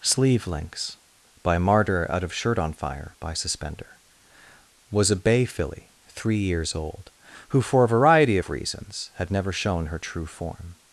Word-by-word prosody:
Sleeve 130 -6 +4
links, 80 -2 -6 0.5
by 85 -1 +2
Martyr, 95 -2 +3
out 90 +1 -1
of 90 0 -6
Shirt 115 0 -1
on 80 0 -2
fire, 70 -1 -9
by 80 - -9
Suspender, 85 - -5 0.9
was 105 0 +3
a - - +4
bay 115 +6 +3
filly, - - -7 0.2
three 110 -1 -2
years 85 -4 -1
old, 80 +5 -9 0.4
who 135 - +4
for 125 +1 +4
a 115 -1 +3
variety 145 - +7
of 90 - -2
reasons - - -7
had - - -6
never 95 0 -2
shown 85 -2 -2
her 85 +1 -8
true 80 +1 -8
form. 85 +1 -12
95 Hz, 165 wpm, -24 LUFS, 85-110 Hz, 0.9 s, variety